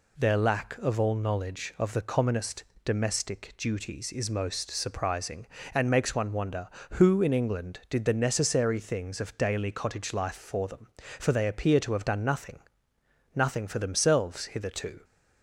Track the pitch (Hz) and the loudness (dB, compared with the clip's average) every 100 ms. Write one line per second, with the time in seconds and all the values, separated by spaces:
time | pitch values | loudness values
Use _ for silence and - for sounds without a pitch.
0 | _ - 117 104 113 101 - - 180 113 | _ 0 2 4 4 2 -4 -4 -2 2
1 | 110 110 107 104 92 95 - - 110 107 | 2 2 0 0 -2 -6 -10 -4 -2 -2
2 | - - 123 117 - - - - - 104 | 0 2 4 2 -2 -10 -16 -8 -2 0
3 | 107 - - 101 - - 117 107 - 69 | 0 -2 -4 -8 -10 -6 -2 -2 -4 -8
4 | 107 127 110 104 92 - - - - - | -8 -6 -4 -2 -2 -4 -6 -6 -6 -2
5 | 95 90 87 80 - - - 135 123 127 | -2 -2 -4 -10 -14 -16 -4 0 4 4
6 | 123 123 107 104 98 92 90 - - - | 2 -2 -2 -2 -2 -6 -10 -16 -14 6
7 | 185 190 175 127 120 92 90 90 - 127 | 8 8 4 2 2 -2 -4 -12 -4 0
8 | 113 113 123 - 113 139 117 113 - 101 | 2 2 2 2 2 2 2 0 -4 -6
9 | 90 98 104 - 107 104 101 - 117 107 | -6 -8 -8 0 0 2 -2 -2 -4 -4
10 | - 104 92 - - 101 95 - - - | -4 -2 -4 -6 -6 -4 -4 -8 -18 -20
11 | - - - 117 104 101 160 147 - 104 | -18 -2 0 2 0 0 4 4 4 -2
12 | 110 104 117 139 - - _ _ _ _ | 0 0 0 -2 -6 -18 _ _ _ _
13 | _ _ _ 131 131 117 104 120 98 95 | _ _ _ 0 0 0 -4 -2 -2 2
14 | 156 151 87 - - 113 101 - - - | 4 4 2 -6 -8 -6 -6 -6 -8 -10
15 | - _ _ _ | -20 _ _ _